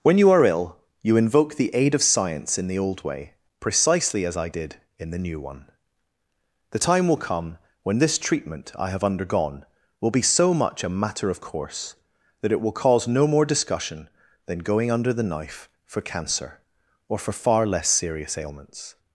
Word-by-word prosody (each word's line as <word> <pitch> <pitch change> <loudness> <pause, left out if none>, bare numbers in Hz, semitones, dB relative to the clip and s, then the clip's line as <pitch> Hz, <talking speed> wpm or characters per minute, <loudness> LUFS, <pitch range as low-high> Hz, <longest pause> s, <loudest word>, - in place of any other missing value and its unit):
When 175 - +6
you 200 -1 +8
are 185 - +8
ill 85 +1 +1 0.3
you 110 +1 +3
invoke 150 +7 +4
the - - 0
aid 135 +4 +3
of 145 - +2
science 90 - +3
in 95 - -4
the 95 +1 -4
old 95 0 -4
way - - -9 0.3
precisely 160 - +3
as 85 0 -5
I 85 -1 -4
did 80 -4 -9 0.2
in 80 - -11
the 85 - -8
new 85 -4 -7
one. 70 0 -14 1.0
The - - -4
time 180 +1 +3
will 155 -3 +1
come 85 0 -5 0.2
when 100 +4 -1
this 160 +2 +3
treatment - - -4
I 95 0 -4
have 95 +1 -5
undergone 90 -8 -2 0.3
will 115 +2 0
be 130 - +2
so 175 +6 +5
much 155 - -1
a - - -3
matter 100 0 -3
of - - -9
course - - -9 0.5
that - - -2
it - - +1
will 110 +3 -4
cause 120 -2 +4
no 135 +5 +3
more 150 0 +3
discussion 80 - -3 0.4
than 85 -1 -7
going 110 +7 0
under 120 +2 +1
the 115 -4 -2
knife 75 -2 -10 0.2
for - - -7
cancer - - -5 0.5
or - - -3
for - - -6
far 110 0 +2
less 90 -5 -1
serious 80 -3 +1
ailments. 70 -2 -12
100 Hz, 190 wpm, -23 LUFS, 85-130 Hz, 1.0 s, you